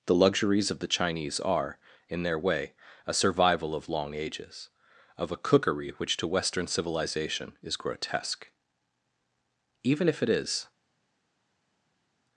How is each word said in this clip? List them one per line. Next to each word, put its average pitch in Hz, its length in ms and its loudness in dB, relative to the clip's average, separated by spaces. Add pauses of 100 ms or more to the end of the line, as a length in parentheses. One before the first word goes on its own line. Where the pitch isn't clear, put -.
The 92 100 6
luxuries 98 560 4
of 90 80 -4
the - 80 -4
Chinese 82 520 -2
are, 78 380 0 (320)
in 85 140 -4
their 82 160 -2
way, 78 340 0 (320)
a - 80 -4
survival 85 640 2
of 73 140 -8
long 73 240 -4
ages - 560 -10 (480)
of 85 140 -4
a 85 60 -4
cookery 73 600 2
which - 200 -2
to - 80 -4
western 87 400 -2
civilization 80 960 -4
is 82 140 -6
grotesque. - 760 -6 (1300)
Even 151 260 4
if 143 140 0
it 117 60 0
is - 380 0 (1700)